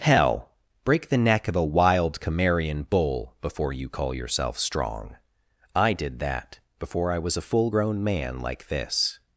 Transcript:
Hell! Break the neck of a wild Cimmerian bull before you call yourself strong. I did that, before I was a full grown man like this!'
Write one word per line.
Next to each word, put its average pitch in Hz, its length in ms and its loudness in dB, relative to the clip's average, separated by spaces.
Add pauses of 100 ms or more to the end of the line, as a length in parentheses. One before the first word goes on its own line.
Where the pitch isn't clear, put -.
Hell! 78 480 4 (340)
Break 151 260 0
the 135 80 2
neck 113 300 2
of 85 80 -4
a 87 80 2
wild 85 560 4
Cimmerian 82 720 0
bull 69 500 0
before 76 320 -4
you 65 160 -8
call 65 280 -4
yourself 62 420 -4
strong. 55 580 -4 (600)
I 104 180 4
did 69 240 -6
that, 67 400 -6 (220)
before 87 320 -2
I 87 80 -2
was 85 180 -2
a 82 40 -4
full 117 280 0
grown 107 380 0
man 71 340 -2
like 62 300 -8
this!' - 500 -2 (180)